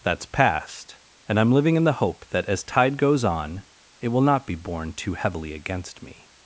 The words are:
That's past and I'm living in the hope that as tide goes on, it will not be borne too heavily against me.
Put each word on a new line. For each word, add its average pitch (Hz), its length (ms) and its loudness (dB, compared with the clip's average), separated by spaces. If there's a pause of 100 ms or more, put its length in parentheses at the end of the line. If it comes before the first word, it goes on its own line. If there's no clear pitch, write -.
That's 85 220 -2
past - 720 -2 (340)
and 104 80 4
I'm 113 140 6
living 151 240 4
in 160 80 2
the 151 80 4
hope - 380 -2
that - 180 -2
as 98 120 0
tide 135 360 2
goes 143 260 2
on, 82 400 -2 (380)
it 120 80 -4
will 120 100 2
not 139 260 2
be 87 100 -4
borne 82 360 -6
too - 220 -6
heavily 82 400 -4
against 92 480 -8
me. - 300 -20 (140)